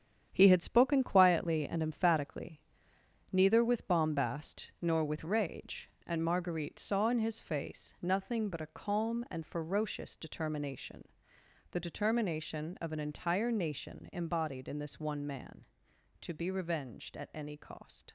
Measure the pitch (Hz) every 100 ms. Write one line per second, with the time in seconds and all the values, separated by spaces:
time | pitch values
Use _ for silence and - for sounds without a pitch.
0 | _ _ _ - 190 180 - 240 269 277
1 | 247 196 185 175 - 160 151 165 156 -
2 | 175 160 143 - - 160 _ _ _ _
3 | _ _ _ 185 190 226 233 240 - 170
4 | 156 147 120 135 - - - _ 170 165
5 | 151 151 156 220 190 - - - - _
6 | - 165 165 180 175 165 147 - - 196
7 | 220 247 220 220 - 151 - - - -
8 | 175 190 - 233 214 170 156 - - 208
9 | 226 233 226 165 160 170 160 202 214 -
10 | - - 160 - 156 151 143 135 - -
11 | - _ _ - _ _ _ 175 165 -
12 | 208 233 202 156 - 156 156 175 160 156
13 | 151 - 175 185 233 226 165 147 - -
14 | - 170 165 165 156 131 131 147 147 -
15 | 151 147 147 139 - - - _ _ _
16 | _ _ - 156 170 190 165 160 131 -
17 | - - 113 - 147 147 - - - -
18 | -